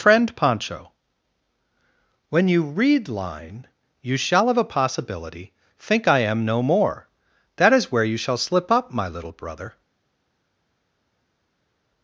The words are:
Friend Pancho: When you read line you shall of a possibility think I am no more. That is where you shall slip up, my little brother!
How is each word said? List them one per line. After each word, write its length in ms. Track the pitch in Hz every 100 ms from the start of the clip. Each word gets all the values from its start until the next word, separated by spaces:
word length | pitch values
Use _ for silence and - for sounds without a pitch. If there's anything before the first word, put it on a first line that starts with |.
Friend 340 | 208 226 233
Pancho: 580 | - 143 110 - 82 87 _ _ _ _ _ _ _ _ _ _ _ _ _ _
When 180 | 156 185
you 160 | 170
read 440 | 151 151 269 294 185
line 600 | 104 92 78 82 110 - _ _ _
you 160 | 123 131
shall 320 | - 180 233
of 80 | 240
a 60 |
possibility 920 | - 143 131 - 117 90 82 82 92 _ _ _
think 300 | - 220 220
I 140 | 139
am 220 | 107 110
no 200 | 110 117
more. 440 | 127 175 110 - _ _ _ _ _ -
That 140 | 175
is 200 | 175 -
where 120 | 120
you 140 | 110 113
shall 200 | - 123
slip 340 | - 180 180
up, 200 | 240 240
my 160 | 120 92
little 240 | 82 82
brother! 440 | - 82 78 101 _ _ _ _ _ _ _ _ _ _ _ _ _ _ _ _ _ _ _ _ _ _ _